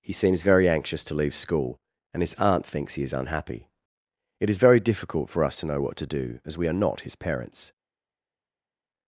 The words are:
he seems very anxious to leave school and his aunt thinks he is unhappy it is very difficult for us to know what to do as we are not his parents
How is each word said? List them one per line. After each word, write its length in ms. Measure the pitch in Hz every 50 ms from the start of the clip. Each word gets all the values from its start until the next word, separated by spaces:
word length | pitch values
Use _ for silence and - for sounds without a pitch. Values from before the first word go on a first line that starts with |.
he 120 | _ - 92
seems 280 | - - 95 92 85
very 260 | 80 98 95 92 92
anxious 360 | 87 82 76 - - - 78 -
to 100 | - 76
leave 180 | 73 76 71 -
school 460 | - - - 85 78 67 62 62 _ _ _ _ _ _ _ -
and 100 | 87 87
his 120 | 82 - -
aunt 260 | 98 101 92 82 -
thinks 300 | - - 78 69 - -
he 80 | - 69
is 100 | 65 -
unhappy 560 | 65 65 - 78 80 - - 58 53 - _ _ _ _ _ _ _ _ _ _ _ _ _ _ _
it 100 | 110 101
is 80 | 104
very 220 | 92 123 123 123 120
difficult 500 | 92 117 107 - - - - 80 71 -
for 140 | - 85 78
us 140 | 69 -
to 100 | - -
know 140 | 78 73 71
what 160 | 69 - -
to 100 | - 78
do 340 | 69 - 69 64 60 58 62 _
as 120 | - 80
we 100 | 82 87
are 60 | 80 82
not 280 | 95 104 82 - -
his 140 | - - -
parents 560 | _ - 90 73 64 58 - - - - - _ _ _ _ _ _ _ _ _ _ _ _ _ _ _ _ _ _ _ _ _ _ _ _ _ _ _